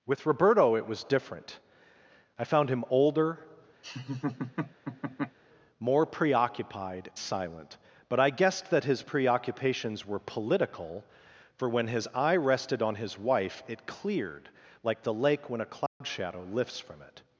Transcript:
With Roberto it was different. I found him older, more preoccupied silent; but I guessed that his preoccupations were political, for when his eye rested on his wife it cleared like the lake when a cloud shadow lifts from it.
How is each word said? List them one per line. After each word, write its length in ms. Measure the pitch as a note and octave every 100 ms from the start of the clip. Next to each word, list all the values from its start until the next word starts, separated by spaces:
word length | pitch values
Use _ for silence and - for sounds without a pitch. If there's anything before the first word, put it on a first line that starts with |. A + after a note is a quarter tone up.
With 200 | - C3+
Roberto 500 | D#3 D3 F#3 A3 C3+
it 120 | A2+ G#2+
was 160 | G#2+
different. 560 | - C3+ - E2 - - _ _ _ _ _ - _ -
I 60 |
found 260 | A#2 D3+ C#3
him 140 | B2+ A#2
older, 560 | B2+ D3 D3 D#3+ E3 - - - _ - B2+ B2+ C3 C#3+ B2+ B2+ - - _ - - - - C3 _ _ _ _ _
more 260 | A#2 C#3 D#3
preoccupied 1040 | - D#3 B2 A#2+ - A2+ G2+ F#2+ F#2 F2+
silent; 640 | - - G2+ F2+ E2 D2 - _ - _
but 100 | B2
I 120 | C#3
guessed 400 | C3 F#3+ F#3 -
that 140 | D#3
his 180 | C3 B2+
preoccupations 1040 | - D3 B2+ A#2+ - - C3+ B2 A#2 G#2+ G2
were 120 | G2+
political, 880 | - A#2+ G#2+ F#3 B2+ - E2 F#2 - - - - -
for 140 | _ B2+
when 200 | A#2+ A2+
his 180 | A#2 G#2
eye 200 | B2+ D3
rested 460 | F3+ C3+ C3 - B2+
on 140 | A2
his 240 | G#2 A2 -
wife 440 | A2 B2 F#2+ - -
it 180 | A#2
cleared 640 | - - G3+ G3 F#2 D2 - _ - -
like 200 | A#2 A2
the 100 | A#2+
lake 380 | A2 C#3 D3 -
when 100 | A#2+
a 100 | G#2+
cloud 360 | - C#3 _ -
shadow 400 | - F#2 F2+ F#2
lifts 320 | A2 B2 -
from 240 | - D2
it. 180 | C#2 - _